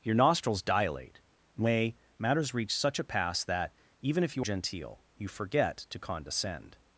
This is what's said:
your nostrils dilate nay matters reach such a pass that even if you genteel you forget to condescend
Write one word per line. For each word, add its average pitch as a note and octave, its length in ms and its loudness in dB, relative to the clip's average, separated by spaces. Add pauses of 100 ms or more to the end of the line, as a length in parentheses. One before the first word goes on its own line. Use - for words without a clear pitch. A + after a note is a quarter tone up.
your A2 120 2
nostrils B2 480 4
dilate E2 560 0 (360)
nay A2+ 400 2 (220)
matters C3+ 360 2
reach A#2 200 -2
such - 240 0
a E3 60 -4
pass F2 400 -2
that F2 280 -2 (280)
even D3+ 240 0
if D3 100 -4
you B2+ 120 -2
genteel F2+ 640 -4 (160)
you G#2 100 -6
forget G#2 480 0 (140)
to - 100 -10
condescend D#2 800 -6 (200)